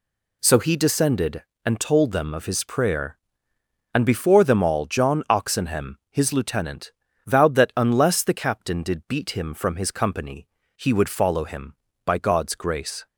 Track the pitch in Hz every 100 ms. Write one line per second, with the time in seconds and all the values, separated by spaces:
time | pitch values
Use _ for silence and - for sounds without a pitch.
0 | _ _ _ _ - 120 156 160 151 -
1 | 151 110 80 78 _ _ 113 113 - 151
2 | 143 92 78 78 - 95 - - 117 76
3 | 69 - _ _ _ _ _ _ _ 120
4 | 120 120 175 202 156 110 85 78 73 -
5 | 127 151 - 107 - - 85 80 69 65
6 | _ - 139 139 - 113 80 69 - _
7 | _ _ - 135 156 131 127 - 120 120
8 | 160 180 - - 135 110 - 87 87 85
9 | _ 143 - - 80 76 98 87 95 -
10 | 110 87 71 69 _ _ _ _ 135 104
11 | 98 - 95 82 76 76 69 _ _ _
12 | - 87 107 87 76 - 85 78 - -
13 | -